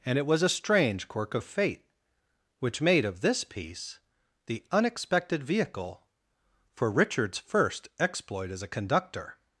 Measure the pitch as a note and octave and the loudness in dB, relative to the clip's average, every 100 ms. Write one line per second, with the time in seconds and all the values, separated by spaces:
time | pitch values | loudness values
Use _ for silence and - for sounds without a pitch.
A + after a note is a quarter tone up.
0 | - C3 C#3+ D#3 F3+ - - G#3 C3+ F#2+ | 0 0 2 2 2 0 2 4 4 0
1 | - A2 G#2+ A#2+ - - G3 F#2 _ _ | -6 -6 -2 -4 -4 -2 -2 -2 _ _
2 | _ _ _ _ _ _ B2 - D#3+ F3 | _ _ _ _ _ _ -4 0 4 4
3 | G#2+ F2+ D3+ B3 - G#2 E2 - - - | 2 0 0 0 -4 -10 -10 -12 -14 -16
4 | _ _ _ _ - A2+ _ G3 A#3 A#3 | _ _ _ _ -8 -8 _ 2 2 -4
5 | - F3+ - E3 C3+ G#3 F3 - F2+ - | 0 0 0 -6 0 0 0 -4 -8 -10
6 | _ _ _ _ _ _ _ - A2+ G#2 | _ _ _ _ _ _ _ 0 2 4
7 | G#3 - G#2 - - G#3+ A2 - - - | 2 2 -2 -4 -2 0 0 -2 -14 -4
8 | E3 - - G2 F#2+ F#2 G2 G#2+ G2 E3 | -2 -2 -8 -8 -6 -8 -6 -6 0 0
9 | - - - - _ _ | 0 -12 -12 -18 _ _